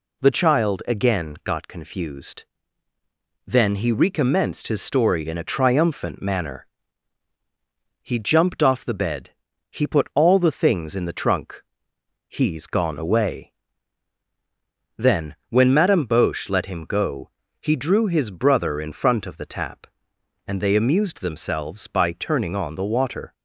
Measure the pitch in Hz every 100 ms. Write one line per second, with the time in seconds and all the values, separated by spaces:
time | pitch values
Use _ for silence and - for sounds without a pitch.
0 | _ _ 135 - 170 139 107 95 - 107
1 | 120 101 78 73 - 80 - 87 78 95
2 | 80 69 - - - _ _ _ _ _
3 | _ _ _ _ - 120 104 101 117 113
4 | 185 175 127 175 120 80 - 107 - 135
5 | 113 85 76 82 80 - 131 131 165 -
6 | 85 - 98 95 78 65 _ _ _ _
7 | _ _ _ _ _ _ _ _ _ _
8 | - 120 107 156 175 - 143 131 - 98
9 | 90 71 - _ _ _ _ - 151 147
10 | - - 165 190 170 - 156 95 80 95
11 | 85 - 120 87 69 - _ _ _ _
12 | _ _ _ - 120 78 - 101 82 76
13 | 82 113 101 67 - _ _ _ _ _
14 | _ _ _ _ _ _ _ _ _ -
15 | 120 92 78 - _ 120 127 143 180 190
16 | 117 120 104 73 - 95 90 87 78 101
17 | 90 69 65 _ _ _ - 147 139 208
18 | 214 165 110 87 139 135 82 73 78 -
19 | 135 117 98 80 76 - 71 - - _
20 | _ _ _ _ - 98 101 104 117 180
21 | 202 - 90 78 - 80 76 104 - 98
22 | 87 85 - 147 90 98 78 82 101 117
23 | 131 78 69 _